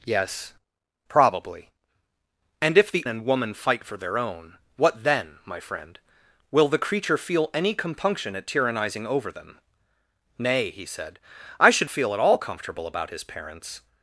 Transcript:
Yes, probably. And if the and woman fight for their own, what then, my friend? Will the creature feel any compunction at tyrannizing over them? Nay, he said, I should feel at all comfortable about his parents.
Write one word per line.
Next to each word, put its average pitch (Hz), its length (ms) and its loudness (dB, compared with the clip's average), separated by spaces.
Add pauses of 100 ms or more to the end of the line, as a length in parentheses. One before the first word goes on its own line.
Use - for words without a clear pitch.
Yes, 98 480 -2 (560)
probably. 92 600 4 (920)
And 160 160 4
if 208 140 6
the 180 160 -2
and 113 180 -6
woman 123 280 0
fight 123 300 0
for 104 140 -12
their 92 200 -4
own, 85 380 -6 (220)
what 127 260 2
then, 98 420 0
my 87 140 -10
friend? 85 400 -12 (520)
Will 147 180 6
the 147 100 2
creature 196 380 0
feel 165 360 -2
any 185 200 0
compunction 175 640 -4
at 95 120 -8
tyrannizing 113 580 -2
over 113 260 -4
them? 80 280 -20 (800)
Nay, 123 320 0
he 95 140 -12
said, 82 340 -10 (400)
I 208 120 8
should 160 180 0
feel 117 240 0
at 101 60 0
all 151 180 6
comfortable 85 500 -8
about 82 240 -6
his 82 120 -10
parents. - 580 -12 (220)